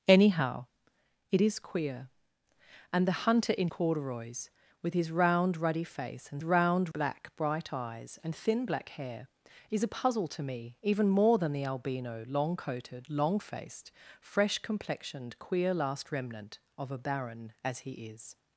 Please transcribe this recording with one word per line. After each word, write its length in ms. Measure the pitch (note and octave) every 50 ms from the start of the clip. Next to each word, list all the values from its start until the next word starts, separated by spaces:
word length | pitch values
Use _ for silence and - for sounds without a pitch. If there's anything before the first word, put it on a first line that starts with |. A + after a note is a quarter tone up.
| _
Anyhow 580 | - F#3+ F#3+ G3+ G#3+ F3+ D#3+ C#3 B2 - - A#2+ _ _ _ _ _ _ _ _ _ _ _ _ _
it 100 | - F#3
is 180 | G#3 G#3+ G#3 -
queer: 500 | - - - F3+ D#3 C#3 B2+ B2 C3+ C3 _ _ _ _ _ _ _ _ _ _ _ - - - - _
and 160 | - F3+ F#3
the 200 | F#3 E3+ - -
hunter 260 | A3+ A3+ A#3+ A3 - -
in 140 | - F#3+
corduroys, 840 | E3 - - F3 E3 D#3+ D#3 C#3 C3+ B2 A#2 A2+ A#2 B2 - - - _ _ _ _ _ _
with 140 | - E3+ F3+
his 160 | F3 E3 D#3+
round, 480 | D#3+ E3+ F3+ F3 F3 F3 F3+ F#3 F3+
ruddy 260 | D#3+ E3 D#3+ D#3+ E3 E3+
face 480 | - - - C3 A#2+ - B2+ - -
and 120 | C#3+ C#3+
round 480 | D#3+ E3 F3+ F3 F3 F3 F3 F#3 F#3 E3 -
black 420 | D3+ D3 C3+ - - - - _
bright 380 | - D#3+ D3 D3+ D#3+ - - D#3+
eyes 460 | C3 A#2+ A#2 A2+ A#2 A#2 A#2+ - - -
and 120 | D#3+ D#3
thin 320 | - - A3 A3 A#3 B3+
black 220 | G#3+ D#3+ C3 - -
hair 380 | - - C#3 B2+ A#2 A#2 B2 _ _ _ _ - - - - _
is 120 | G#3+ G#3 A3
a 40 |
puzzle 400 | G#3 - - - B3+ A#3 A3+ F3+
to 160 | D3+ - - C#3+
me, 340 | C3+ C3 A#2+ A#2 A#2 A#2+ _ -
even 260 | G3+ G#3 G3+ G#3+ G3
more 300 | F#3+ G3 G#3 A3+ A#3 G3+
than 140 | F3 D3+ C#3+
the 120 | C#3+ C#3
albino, 600 | C3+ C3+ C3 A#2+ C#3 B2+ C3 B2 A#2+ A#2 A2+ A2+
long 300 | B2+ C#3 C#3+ D3 D#3+ F3+
coated, 540 | - - - B2+ B2 - - C3 B2 B2+ -
long 300 | D3+ D3 D3 D#3+ G3 G#3
faced, 540 | - - - A#2+ - - - - - - _ - - - - _
fresh 380 | _ - - G3+ G3+ G3+ - -
complexioned, 800 | - - G#3+ G3+ - - D3+ - - - - C#3 B2 A#2+ A2+ _
queer 340 | - - F#3+ F3+ F3+ F#3
last 380 | F#3 E3+ D3 C3+ C#3+ C#3 - -
remnant 480 | D#3 C#3 B2+ A#2+ A2+ G#2+ G#2 G2+ - - _ _ _
of 140 | - C#3+ B2
a 80 | C#3 B2
baron 540 | B2+ C#3+ C#3 C#3 C3 A#2 A2+ A#2 A2+ A2 A2 _
as 240 | - C3 B2+ - -
he 60 | C#3
is. 420 | C3 - A2+ A2 A2 A2 - - - _ _ _ _